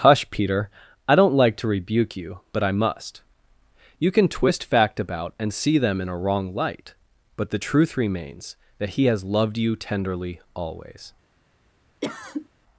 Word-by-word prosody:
"Hush, - - +8
Peter. 100 0 -1 0.4
I - - +7
don't 195 -5 +7
like 120 -5 +6
to 115 - -4
rebuke 105 +2 0
you, 95 +1 -10
but 110 - -1
I 100 - +2
must. 105 +3 -2 0.8
You 170 - +3
can 200 0 +5
twist - - +1
fact - - +3
about 85 -1 -5
and 105 -2 -4
see 150 +9 +2
them 105 -9 +1
in 90 - -6
a 90 - -5
wrong 95 0 -2
light, - - -5 0.4
but - - -4
the - - -2
truth 155 0 +2
remains 90 - -4 0.2
that 100 -2 -5
he 135 - +2
has 110 -6 +1
loved 105 +2 0
you 115 -1 0
tenderly 95 -4 -5
always. - - -11
105 Hz, 160 wpm, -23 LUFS, 95-115 Hz, 0.8 s, Hush